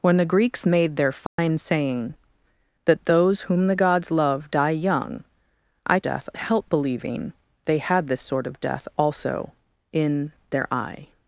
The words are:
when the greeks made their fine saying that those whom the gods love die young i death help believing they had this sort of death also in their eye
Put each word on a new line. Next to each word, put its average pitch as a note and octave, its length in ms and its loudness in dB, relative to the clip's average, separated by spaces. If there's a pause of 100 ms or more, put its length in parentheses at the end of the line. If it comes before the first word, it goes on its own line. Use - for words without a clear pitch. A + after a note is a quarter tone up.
when F3+ 160 4
the F3+ 80 4
greeks G#3 400 0
made E3+ 300 2
their C#3+ 160 2
fine D#3+ 480 -2
saying C3+ 560 -2 (720)
that D#3+ 200 2
those F3+ 360 4
whom F3+ 260 0
the F#3+ 80 2
gods F3+ 340 2
love D3 400 0
die D3 220 2
young D#3+ 520 -2 (600)
i F#3 160 2
death C3+ 340 -4
help - 340 -2
believing B2+ 640 -2 (320)
they D#3 140 2
had F3+ 280 0
this C3 140 -2
sort C3 260 -4
of B2+ 140 -10
death C3+ 260 -4 (100)
also - 560 -2 (400)
in D3+ 400 -2 (180)
their C3+ 220 -2
eye - 360 -6 (200)